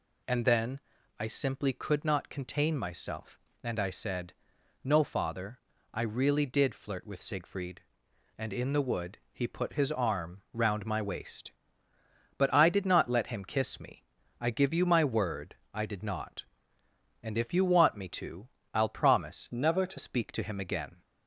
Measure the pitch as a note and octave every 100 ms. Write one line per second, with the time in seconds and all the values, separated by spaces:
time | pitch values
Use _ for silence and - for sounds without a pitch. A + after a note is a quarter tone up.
0 | _ _ - B2 A#2+ A#2 A#2 C#3 _ _
1 | _ _ A2+ - C3+ C3+ C#3 - - D3
2 | D#3 D3 - - C3 - D#3 D3+ F2+ F2+
3 | - D#2+ - - _ _ A#2+ A2 G2 -
4 | G#2+ F#2 F2+ _ _ _ _ _ C3 D3+
5 | D3 G#2+ E2+ F#2 G2 B2 _ _ _ -
6 | A#2 A2 C#3 D3 C#3 C#3+ C3+ - - F#2+
7 | - F#2+ - G2 - G2 F2+ F2 _ _
8 | _ _ _ - A2 A#2+ B2+ D3 C3 G2
9 | F2+ - _ - A#2+ - B2 - C3+ C#3+
10 | A#2 F#2+ E2+ F#2 _ A#2 A2+ G#2+ G#2+ G#2+
11 | G2+ E2+ - - - _ _ _ _ _
12 | _ _ _ _ C3+ C#3 E3 F#3+ F#3 F3+
13 | B2 B2 - G#2 G2 C#3 C3 - - -
14 | _ _ _ _ B2 A2+ C#3 E3 F3+ E3
15 | D3 A2 F2+ D2 D2 - _ G#2 G#2+ G2
16 | G#2 F2 - - - _ _ _ _ _
17 | _ _ A2 G#2+ A#2 F3 F#3 F3 D#3+ G#2
18 | F#2+ - E2 E2 B2 _ _ G#2+ A2 -
19 | C#3+ A#2 D#2 - - A#2+ D3 E3+ F#3 -
20 | - B2+ - - G#2 G2 F#2+ F2 D2+ -
21 | _ _